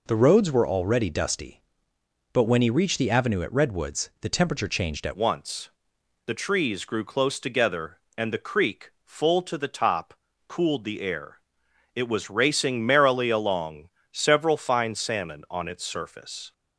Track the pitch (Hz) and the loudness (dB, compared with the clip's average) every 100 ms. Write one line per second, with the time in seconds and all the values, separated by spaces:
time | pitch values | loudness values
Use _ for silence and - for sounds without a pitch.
0 | - 110 131 208 185 127 78 95 90 120 | -2 4 8 8 6 2 2 0 2 2
1 | 101 78 78 - 65 _ _ _ _ _ | 0 -2 -2 -4 -8 _ _ _ _ _
2 | _ _ _ 127 110 123 120 127 190 - | _ _ _ 0 4 4 4 2 0 0
3 | 120 120 123 98 71 131 147 92 73 - | 2 2 2 -2 -2 0 0 -2 -4 -6
4 | - _ 107 - 175 - 95 - 87 73 | -10 _ -6 -2 -2 -2 -4 -2 -2 -4
5 | 78 87 110 73 - - - _ _ _ | -8 -2 -2 -2 -8 -12 -12 _ _ _
6 | _ _ - 113 - 196 139 95 - 110 | _ _ -10 -8 -2 -2 -2 -4 -6 -6
7 | 101 - 135 - 135 120 110 87 80 - | -4 -2 -2 -2 -4 0 0 0 -8 -14
8 | _ - 113 107 - 208 147 - - _ | _ -8 -6 -4 -4 0 0 -2 -20 _
9 | _ - 156 180 180 165 135 - 110 85 | _ -2 0 0 -2 -8 -8 -2 0 0
10 | - _ _ _ _ - 170 139 107 107 | -6 _ _ _ _ 0 0 0 -4 -4
11 | 95 80 71 - _ _ _ _ _ 120 | -4 -4 -10 -20 _ _ _ _ _ -6
12 | 120 107 - 104 139 147 139 123 113 143 | -2 -2 -2 2 2 2 -2 -2 2 6
13 | 135 127 120 110 104 90 80 76 80 _ | 6 4 0 0 0 -2 -4 -12 -20 _
14 | _ - - 151 160 151 - 120 113 104 | _ -2 4 4 4 0 2 0 0 -4
15 | - 110 87 76 - 87 85 90 - 87 | -4 -4 -4 -10 -8 -6 -6 -8 -8 -8
16 | 76 - - - - _ _ | -8 -14 -16 -16 -16 _ _